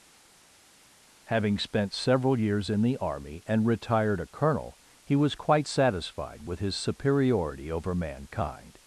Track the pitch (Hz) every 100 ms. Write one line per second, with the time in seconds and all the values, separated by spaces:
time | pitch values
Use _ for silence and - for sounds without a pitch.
0 | - - - - - - - - - -
1 | - - - 113 107 101 - 107 101 -
2 | - 131 131 131 107 104 98 104 117 131
3 | 87 71 71 80 - 110 113 113 - 110
4 | 107 95 80 - 151 120 60 - - -
5 | - 143 147 - - 151 143 - 131 92
6 | - - 71 - 78 87 98 - - -
7 | 139 139 131 110 80 69 73 80 87 90
8 | 80 67 69 - 78 - - -